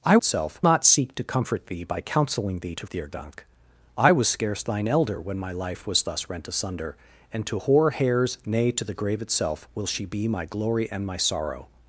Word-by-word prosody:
"I 200 +6 +8
itself 230 - +2
not 165 -3 +5
seek 135 -2 +8
to 125 - -3
comfort 125 -2 -3
thee 85 -1 -8
by 85 0 -5
counselling 100 - -1
thee 85 -1 -8
to - - -9
Theurdank. 70 - -10 0.5
"I - - +7
was - - +3
scarce 105 -3 -1
thine 105 -2 -3
elder 155 - +1
when 95 +3 -7
my 95 -1 -7
life 90 0 -7
was - - +4
thus - - -5
rent - - -9
asunder, 90 -4 -4 0.4
and 110 -2 -5
to 110 -1 -3
hoar 145 +10 +5
hairs, 125 -3 +1
nay, 115 +3 +1
to 115 -1 -2
the 105 -2 -7
grave 105 +1 -3
itself, - - -2
will - - -6
she 100 - -2
be 105 +4 -4
my 110 - -3
glory 110 +1 -2
and 100 -1 -6
my 95 -1 -6
sorrow. - - -1
110 Hz, 205 wpm, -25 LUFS, 95-125 Hz, 0.5 s, I